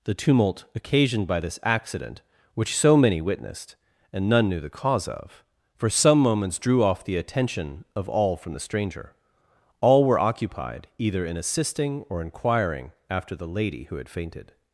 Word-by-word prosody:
'The 105 - -1
tumult 100 - +2
occasioned 120 -4 +1
by 85 -2 0
this 85 0 -7
accident, 115 0 -3 0.3
which 110 -1 -2
so 150 0 +7
many 115 - +5
witnessed, - - -7 0.4
and 95 +2 -2
none 115 -3 +5
knew 85 -4 -4
the 75 - -11
cause - - -1
of, - - -12 0.3
for 115 - -1
some 150 +8 +7
moments 105 -9 +2
drew 125 +3 +3
off 95 -2 +1
the 95 -3 -3
attention 85 - -4
of - - -6
all 100 -4 +1
from 80 - -12
the 70 - -10
stranger, 100 +3 -6 0.7
all 135 +1 +8
were 130 -2 +4
occupied - - -3
either 95 -5 -2
in 85 0 -6
assisting 145 - -2
or 85 -4 -5
inquiring 85 - -2 0.2
after - - -5
the 85 - -11
lady 105 +4 -5
who - - -10
had - - -11
fainted. 85 -1 -11
105 Hz, 170 wpm, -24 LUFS, 85-120 Hz, 0.7 s, all